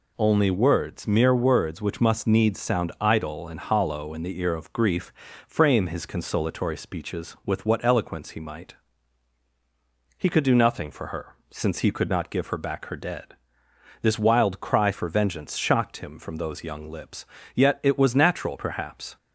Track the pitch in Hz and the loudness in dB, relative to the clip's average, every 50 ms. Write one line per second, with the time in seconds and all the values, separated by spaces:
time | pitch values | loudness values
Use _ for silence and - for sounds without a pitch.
0 | _ _ _ - 110 107 107 104 101 98 92 95 113 139 127 90 76 76 - - | _ _ _ 0 2 4 4 4 4 2 2 2 4 4 4 2 0 -4 -8 -8
1 | - 113 104 110 123 131 127 123 120 131 131 110 85 78 78 85 104 104 - - | -2 2 4 4 4 4 4 4 4 4 4 4 2 0 -4 -2 -4 -4 0 2
2 | 120 113 113 - - 110 110 113 110 110 101 - - - 104 90 87 85 - _ | 2 2 2 2 2 4 4 6 6 4 2 -2 -4 -2 -2 0 -2 -4 -4 _
3 | 110 107 113 113 - 78 76 80 85 80 82 82 - - 110 107 95 78 76 76 | 2 2 2 2 0 -4 -6 -8 -8 -10 -10 -12 -2 0 2 2 2 0 -2 -4
4 | 73 76 78 80 82 90 87 90 90 90 85 80 80 - _ - 113 104 85 82 | -6 -8 -8 -6 -6 -6 -4 -2 0 0 -2 -2 -6 -8 _ 0 2 2 2 0
5 | - - _ - - - - - - _ - - 160 147 131 110 92 85 85 87 | -4 -8 _ -20 -20 -20 -20 -20 -20 _ 0 2 4 4 4 2 2 0 -4 -8
6 | - - - 92 85 - - 85 78 80 - - 95 85 78 - - _ - 80 | -8 -6 -6 -6 -4 -2 -2 -2 -2 -2 -4 -4 -4 -4 -4 -6 -10 _ -10 -10
7 | 76 - - 85 80 - - _ _ - 98 - - 107 113 113 - 120 127 117 | -8 -8 -8 -8 -8 -10 -16 _ _ -4 -4 -2 0 0 0 2 2 2 2 2
8 | - - - 80 76 - - 85 80 80 78 78 85 - - _ _ _ _ _ | 0 -2 -10 -10 -10 -12 -12 -12 -10 -10 -12 -14 -14 -18 -20 _ _ _ _ _
9 | _ _ _ _ _ _ _ _ _ _ _ _ _ _ _ _ _ _ _ _ | _ _ _ _ _ _ _ _ _ _ _ _ _ _ _ _ _ _ _ _
10 | _ _ _ _ - 180 - 160 143 135 123 120 117 117 - - 80 73 - - | _ _ _ _ -2 2 2 4 4 6 6 6 6 4 2 0 -8 -8 -8 -10
11 | 80 - - 76 - - - _ _ _ - - - 101 90 - - 104 - - | -10 -8 -8 -10 -10 -12 -20 _ _ _ -10 -2 -2 -2 0 2 0 0 2 0
12 | - - 95 87 82 - - 113 - - - 80 76 82 78 - - - 82 73 | -2 0 0 -2 -2 -2 -4 -6 -4 -4 -6 -6 -6 -8 -8 -8 -8 -12 -10 -8
13 | - 90 87 71 - _ - _ _ _ _ _ _ _ _ _ _ - - _ | -8 -8 -8 -8 -12 _ -20 _ _ _ _ _ _ _ _ _ _ -20 -16 _
14 | - 113 110 - 107 110 117 120 113 101 95 - - - - 113 104 101 98 - | 0 0 0 4 4 4 6 6 4 2 0 -6 -4 0 0 2 2 0 0 -2
15 | 90 85 85 107 104 98 - 76 76 - - - - - 139 117 113 - - - | -6 -2 0 0 0 0 -2 -6 -12 -10 -8 -6 0 2 2 0 0 -4 -10 -14
16 | - - 76 78 - - 82 80 85 78 76 - - 80 73 76 76 78 78 78 | -14 -14 -14 -12 -12 -10 -6 -6 -4 -6 -6 -6 -8 -8 -8 -8 -10 -10 -12 -12
17 | 73 _ - - - _ - - - - _ 123 131 139 139 - - 139 135 - | -12 _ -16 -18 -18 _ -20 -20 -20 -8 _ 2 2 2 2 2 0 0 2 4
18 | 135 131 117 135 143 120 117 - - 85 71 - - 85 - - 80 71 - - | 2 2 4 2 2 2 0 -2 -6 -8 -8 -6 -8 -6 -6 -6 -10 -10 -12 -16
19 | - - - _ _ _ | -18 -18 -18 _ _ _